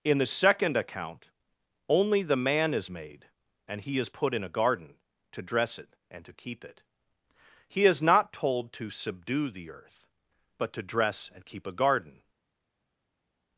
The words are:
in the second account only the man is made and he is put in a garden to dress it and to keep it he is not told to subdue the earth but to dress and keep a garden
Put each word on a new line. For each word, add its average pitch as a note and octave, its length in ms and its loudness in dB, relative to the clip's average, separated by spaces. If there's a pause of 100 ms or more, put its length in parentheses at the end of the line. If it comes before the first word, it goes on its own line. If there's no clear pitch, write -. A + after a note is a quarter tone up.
in D3 140 4
the C#3 80 2
second F3+ 500 2
account F2 540 -4 (580)
only G3+ 360 4
the D3 140 2
man D3 360 2
is G#2+ 160 -2
made D#2 380 -14 (420)
and G#2 140 -8
he C3+ 160 -4
is B2 120 -2
put C3 280 -2
in G#2 80 -2
a F2+ 60 -8
garden G#2+ 480 -2 (340)
to - 100 -10
dress A2+ 380 -2
it - 160 -20 (160)
and F2 140 -16
to - 80 -18
keep - 300 -14
it - 200 -20 (840)
he G3 200 4
is D3+ 160 4
not F#3+ 280 6
told B2 440 -2
to G#2+ 160 -8
subdue A#2 600 -6
the F2+ 200 -14
earth - 400 -20 (480)
but A2+ 160 -4
to A2+ 80 -8
dress G#2+ 520 -2
and - 120 -20
keep - 200 -14
a F#2+ 60 -8
garden F#2+ 520 0 (1300)